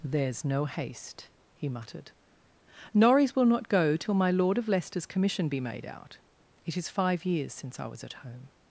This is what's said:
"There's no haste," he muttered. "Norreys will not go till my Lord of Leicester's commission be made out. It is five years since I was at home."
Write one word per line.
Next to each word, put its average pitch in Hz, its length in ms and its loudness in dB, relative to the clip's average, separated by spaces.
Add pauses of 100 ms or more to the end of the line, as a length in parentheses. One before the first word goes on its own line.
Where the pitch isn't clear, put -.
"There's 135 420 -2
no 139 200 0
haste," - 640 -8 (240)
he - 140 -6
muttered. 120 440 -10 (840)
"Norreys 247 420 6
will 254 100 4
not 233 240 2
go 160 280 4
till 202 160 -2
my 185 180 4
Lord 185 260 2
of 226 100 -2
Leicester's 185 380 -2
commission 185 440 0
be 135 100 -2
made 117 260 -6
out. - 340 -14 (460)
It 165 120 -4
is 175 100 -6
five 180 380 0
years 156 280 0
since - 260 -10
I 123 80 -6
was 117 160 -12
at 117 100 -14
home." 127 380 -16 (180)